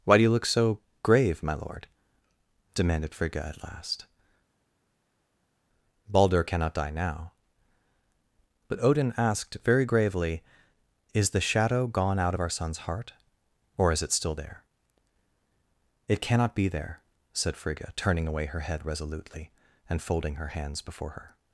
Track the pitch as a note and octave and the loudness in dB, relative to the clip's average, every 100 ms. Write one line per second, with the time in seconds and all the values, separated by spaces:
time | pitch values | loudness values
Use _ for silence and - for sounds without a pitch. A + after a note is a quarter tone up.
0 | - G#2+ A2+ A#2 - A#2+ A2+ G#2 _ _ | 6 6 8 4 0 2 2 0 _ _
1 | - A#2+ A2+ D#2 D2+ D2+ - - - _ | 4 6 6 0 -4 -4 -8 -14 -16 _
2 | _ _ _ _ _ _ _ - F2 D#2+ | _ _ _ _ _ _ _ 0 0 0
3 | D#2 - E2 D#2 D2+ - - - - - | -4 -6 -4 -4 -8 -12 -14 -14 -10 -10
4 | - _ _ _ _ _ _ _ _ _ | -10 _ _ _ _ _ _ _ _ _
5 | _ _ _ _ _ _ _ _ _ _ | _ _ _ _ _ _ _ _ _ _
6 | - G2 G2 F2+ E2 F2 D#2+ D#2+ D2 D2+ | 2 6 8 6 2 0 0 -2 -4 -4
7 | F2 D#2 E2 _ _ _ _ _ _ _ | -4 -4 -12 _ _ _ _ _ _ _
8 | _ _ _ _ _ _ _ G2+ A#2 D3 | _ _ _ _ _ _ _ 0 2 4
9 | C3 A#2 A#2 G#2 - - - B2+ B2 A#2 | 2 2 0 0 -6 -4 2 2 4 2
10 | G#2 F#2+ E2 D#2+ _ _ _ _ _ _ | 2 0 -2 -4 _ _ _ _ _ _
11 | _ A2 G2+ G2 - A2 A2+ B2 B2 G2+ | _ 0 0 0 0 2 2 0 0 0
12 | F#2+ F#2+ F2+ F2+ E2+ - E2 D#2+ - F2 | 0 2 0 0 -4 -4 -6 -6 -6 -8
13 | - _ _ _ _ _ _ - F2+ D#2 | -8 _ _ _ _ _ _ 0 2 2
14 | D2 - E2+ D2+ D2 - _ _ _ _ | -2 -2 -2 -6 -10 -18 _ _ _ _
15 | _ _ _ _ _ _ _ _ _ _ | _ _ _ _ _ _ _ _ _ _
16 | - G2+ - A#2+ A#2 - G2 D#2+ D2+ D#2+ | -2 -2 2 2 2 0 -2 -2 -8 -14
17 | _ _ _ - E2 - D#2 D2+ - - | _ _ _ -4 -4 -4 -8 -8 -10 -4
18 | G2+ E2+ D#2+ D#2 D2+ D#2+ D2+ D#2+ D2+ D2+ | 0 0 0 -2 -4 -6 -6 -6 -6 -6
19 | D2+ D#2 - E2 D2+ _ _ _ - E2+ | -6 -10 -12 -16 -18 _ _ _ -6 -6
20 | - E2 D#2 C#2+ D2+ D#2+ D2 D2 - - | -2 -2 -2 -6 -8 -8 -8 -10 -12 -12
21 | D2+ - - _ _ | -12 -12 -20 _ _